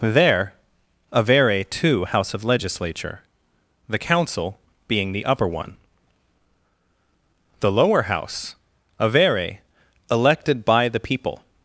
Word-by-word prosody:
There 110 -1 +3 0.6
Avere 120 -4 +3
two 155 -6 +1
house 100 0 -2
of 100 - -9
legislature, 95 -8 -3 0.6
the - - -2
council 170 - -1 0.3
being 100 -4 -1
the 100 - -4
upper 135 -6 +1
one. 85 -2 -9 1.8
The - - +2
lower - - +4
house - - -5 0.4
Avere - - +2 0.5
elected 140 0 +2
by 120 +2 +4
the 115 - -3
people. 130 +1 -5
115 Hz, 105 wpm, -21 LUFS, 100-130 Hz, 1.8 s, lower